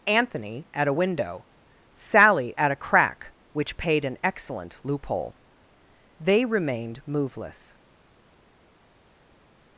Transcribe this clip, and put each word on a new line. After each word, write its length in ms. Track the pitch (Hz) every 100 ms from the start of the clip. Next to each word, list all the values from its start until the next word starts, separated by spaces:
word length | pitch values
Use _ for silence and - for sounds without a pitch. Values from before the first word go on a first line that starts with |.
| -
Anthony 600 | 214 247 135 104 117 -
at 140 | 147 143
a 60 |
window, 560 | 143 185 165 90 90 - _ _ _ _
Sally 640 | - - 220 214 175 120 -
at 160 | 147
a 40 | 139
crack 580 | - 190 147 - - _ _
which 260 | 151 143 -
paid 260 | 170 151
an 140 | 139 127
excellent 580 | 185 - - 113 87 -
loophole, 560 | 135 143 - 98 60 - _ _ _ _ _ _ _ _
they 260 | 160 208 247
remained 560 | 220 156 120 117 117 -
moveless. 680 | 147 135 - 87 - - - _ _ _ _ _ _ _ _ _ _ _ _ _ _ _ _ _ _ _